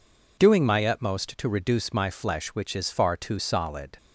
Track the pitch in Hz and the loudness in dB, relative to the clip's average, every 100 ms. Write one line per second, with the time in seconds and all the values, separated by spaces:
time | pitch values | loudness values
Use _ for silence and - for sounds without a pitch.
0 | _ _ _ _ 196 208 131 107 107 - | _ _ _ _ 6 8 4 4 2 0
1 | 107 95 - - 127 104 92 120 - 110 | -2 -2 -6 -6 -2 -2 0 0 0 -2
2 | 98 - 101 80 - - 98 95 - - | -2 -4 -4 -4 -6 -8 -6 -6 -6 0
3 | 95 87 - 104 - 92 82 73 69 - | 0 0 -6 -6 -2 -2 -4 -8 -14 -18
4 | _ | _